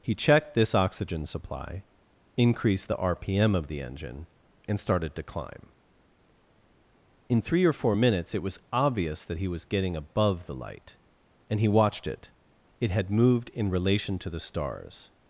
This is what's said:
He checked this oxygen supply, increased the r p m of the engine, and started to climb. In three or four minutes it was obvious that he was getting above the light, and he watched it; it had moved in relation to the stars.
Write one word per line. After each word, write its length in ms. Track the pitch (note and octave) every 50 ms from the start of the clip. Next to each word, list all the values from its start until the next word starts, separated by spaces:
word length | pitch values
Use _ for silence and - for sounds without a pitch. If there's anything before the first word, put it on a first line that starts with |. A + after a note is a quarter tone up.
He 140 | _ - G#2+
checked 400 | - - - D3 D#3 - - -
this 180 | A#2 A2 - -
oxygen 540 | G#2 F#2+ F#2+ - - G2+ - E2+ D#2+ D2+
supply, 560 | - - - - - - C2+ C2 - - F#2+ - _ _ _ _ _ _ _ _ _ _
increased 540 | - A#2+ A#2+ A#2 - - A2+ F#2+ F#2+ -
the 80 | - -
r 200 | - F#2+ F#2 E2+
p 200 | - - - F#2+
m 180 | G2 G#2+ A2 G2+
of 140 | F2+ D2+
the 140 | C#2+ D#2 C#2+
engine, 460 | C2+ B1 C2 C#2+ D2+ B1+ B1 D2 E2 _ _ _ _ _ _ _ _
and 140 | - G#2 G#2
started 340 | - - G2 F2 E2 D2+ -
to 80 | - D2+
climb. 500 | - - E2+ C2 - - - - - _ _ _ _ _ _ _ _ _ _ _ _ _ _ _ _ _ _ _ _ _ _ _ _ _ _ _ _ _ _ _
In 140 | _ B2 A#2
three 240 | - - D#3+ F3+ F#3
or 80 | E3+ D3
four 220 | - - A#2+ G2+
minutes 380 | G2+ B2 B2 G#2 F2 E2 -
it 100 | - G2
was 180 | D#2+ F#2+ - - _ _
obvious 520 | - B2 C#3 D3 B2 G#2 E2+ D#2 D#2 - -
that 140 | - E2+
he 120 | E2 F#2+ F#2
was 160 | F2 D#2+ -
getting 320 | _ G#2 G2 F#2+ F#2 F2
above 520 | D#2 D2+ - _ A2 G#2+ G#2 F#2+ F2 E2+ -
the 60 | C#2+
light, 440 | B1+ A#1 G1+ G1+ G1+ _ - - _ _ _ _ _ _ _ _ _ _ _
and 140 | A2 G#2
he 160 | A2 G#2 G2+ A2
watched 280 | A2 G#2 - - -
it; 260 | - - - - - _ _ _ _ _ _ _ _ _ _
it 120 | A#2+ G#2
had 200 | F2+ G#2+ F#2 F#2
moved 380 | G#2 A2 A#2+ B2+ B2 A#2+ A#2+ - -
in 160 | B2 G#2+ G2
relation 480 | F2+ F2+ F2+ F#2+ G2+ G#2 - - G2 F2+
to 100 | - F#2
the 160 | E2 D#2+ -
stars. 680 | - - E2 D2 C2+ G#1+ G1+ G1+ G1+ - - - - _ _ _